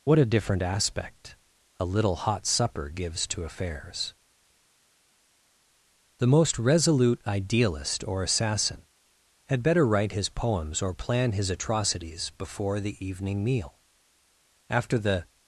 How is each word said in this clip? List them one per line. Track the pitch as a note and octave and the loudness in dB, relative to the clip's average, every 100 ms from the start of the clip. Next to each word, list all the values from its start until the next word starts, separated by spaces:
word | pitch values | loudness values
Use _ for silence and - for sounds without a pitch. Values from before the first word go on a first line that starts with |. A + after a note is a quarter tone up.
What | - D#3 | 6 6
a | |
different | A#2+ G#2+ - F#2+ | 6 4 2 0
aspect | F2 G2+ - - - - - - _ _ _ _ | 0 0 -2 -4 -10 -14 -20 -20 _ _ _ _
a | |
little | F2+ G2+ G#2+ | 0 2 2
hot | E2+ - G2 | 0 -2 -2
supper | - - A#2+ - C#2+ | -2 0 0 -2 -8
gives | F2 F2 E2+ - | -6 -6 -4 -6
to | - | -6
affairs! | D#2+ - F2+ D#2 - - - - _ _ _ _ _ _ _ _ _ _ _ _ _ _ _ _ _ _ _ _ | -8 -6 -6 -6 -10 -8 -8 -10 _ _ _ _ _ _ _ _ _ _ _ _ _ _ _ _ _ _ _ _
The | B2 | 4
most | D3 E3 - | 4 4 2
resolute | A#2 D#3+ D#3 C#3+ B2 A#2+ | 2 4 4 4 4 2
idealist | - G2+ F#2+ A#2 A2+ D2 - - | -2 -4 0 2 2 0 -6 -6
or | - F#2+ | -4 -4
assassin | F#2 - A2+ G#2+ - - _ _ _ _ _ _ - | -2 0 0 0 -4 -6 _ _ _ _ _ _ -4
had | C3 | 0
better | C3+ E3+ B2+ | 2 4 4
write | G#2 G#2 | 4 2
his | G#2+ F#2+ | -2 -4
poems | - A#2+ G2 D#2 E2 | -4 -2 -2 -2 -4
or | F#2+ | -4
plan | F2+ - B2 B2+ | -4 -2 0 0
his | G2+ F#2+ | 0 -2
atrocities | F2+ - A2 G2+ - E2 E2 - - | -4 -2 0 0 -4 -8 -10 -12 -10
before | F#2+ - G2 G#2 | -12 -4 -2 -2
the | G2+ - | -4 -6
evening | F#2+ F#2 G2 G2 | -10 -6 -4 -2
meal. | G#2+ B2+ D2 _ _ _ _ _ _ _ _ _ _ | 0 -2 -4 _ _ _ _ _ _ _ _ _ _
After | A#2 - B2 | -2 0 0
the | G#2 F#2+ - _ | 2 0 -2 _